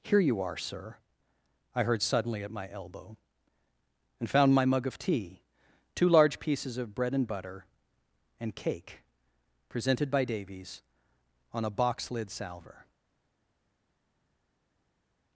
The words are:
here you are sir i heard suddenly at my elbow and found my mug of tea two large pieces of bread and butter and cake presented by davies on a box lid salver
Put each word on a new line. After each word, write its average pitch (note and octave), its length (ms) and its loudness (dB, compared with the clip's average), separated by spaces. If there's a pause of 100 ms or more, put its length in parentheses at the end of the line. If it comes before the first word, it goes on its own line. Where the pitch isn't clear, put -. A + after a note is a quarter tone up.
here G3+ 160 4
you B2+ 220 4
are F2 160 -4
sir G2+ 400 -10 (760)
i B2 80 2
heard A2+ 180 2
suddenly A2+ 420 0
at G#2 80 -8
my G2 180 -8
elbow F2+ 480 -12 (1000)
and A2+ 100 -4
found C#3 240 6
my C3 120 6
mug C3 220 2
of B2+ 100 -6
tea G2+ 460 -2 (520)
two F3 140 4
large D#3 300 8
pieces C3+ 380 -2
of A2+ 180 -8
bread B2+ 180 0
and C3+ 140 2
butter F#2+ 380 -8 (760)
and A2+ 160 -6
cake - 480 -8 (680)
presented C3 420 -2
by C3+ 140 2
davies F#2+ 580 -8 (720)
on A2+ 120 -4
a G#2+ 40 -2
box B2 420 -2
lid A2+ 180 -6
salver F2+ 560 -12 (2500)